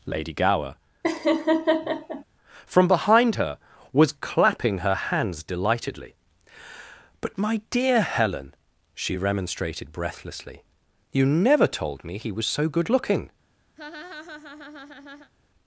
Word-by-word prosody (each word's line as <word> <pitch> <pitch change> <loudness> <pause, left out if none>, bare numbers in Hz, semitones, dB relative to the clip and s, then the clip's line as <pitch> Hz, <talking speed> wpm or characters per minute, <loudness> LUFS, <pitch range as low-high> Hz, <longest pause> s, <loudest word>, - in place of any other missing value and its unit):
Lady - - -6
Gower, - - +1 1.9
from 180 0 +5
behind 220 +5 +5
her, 70 - -3 0.3
was 150 +1 +5
clapping 95 - +1
her 95 +1 +1
hands 90 -5 -2
delightedly. 100 +8 -3 1.0
"But, - - -7
my 215 +3 0
dear 250 -1 +3
Helen," 100 - -1 0.4
she 95 - -3
remonstrated 100 -1 -4
breathlessly, - - -9 0.5
"you 135 0 +3
never 185 - +5
told 75 -3 -6
me 85 +5 -8
he 110 0 -7
was 110 +2 -3
so 150 +2 0
good 170 +2 -1
looking." 260 +3 0
130 Hz, 100 wpm, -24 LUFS, -, 1.9 s, from